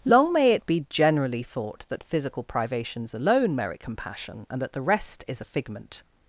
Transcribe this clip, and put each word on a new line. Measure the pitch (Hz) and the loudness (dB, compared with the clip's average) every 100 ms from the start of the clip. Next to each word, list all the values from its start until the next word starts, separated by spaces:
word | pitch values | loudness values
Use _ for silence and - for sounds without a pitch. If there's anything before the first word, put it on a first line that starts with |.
Long | - 240 311 | 6 6 6
may | 339 262 | 4 4
it | 214 | 4
be | - 165 143 | 2 -2 -2
generally | - 156 156 131 120 | 4 6 6 0 -4
thought | 120 131 107 - - | -6 -6 -6 -10 -10
that | - | -10
physical | - 160 139 - | -4 -4 -4 -8
privations | - 123 113 120 113 120 113 | -4 -4 -2 -4 -6 -8 -8
alone | 113 156 254 233 | -2 2 2 2
merit | 131 98 - | 0 -4 -6
compassion, | - 113 98 98 - 110 - | -10 -10 -10 -12 -12 -14 -10
and | 127 | -8
that | 127 | -6
the | 139 | -4
rest | 135 202 - - - | 0 0 0 -6 -6
is | 127 | -8
a | - | -6
figment. | 147 - 104 - - _ _ | -6 -6 -12 -12 -16 _ _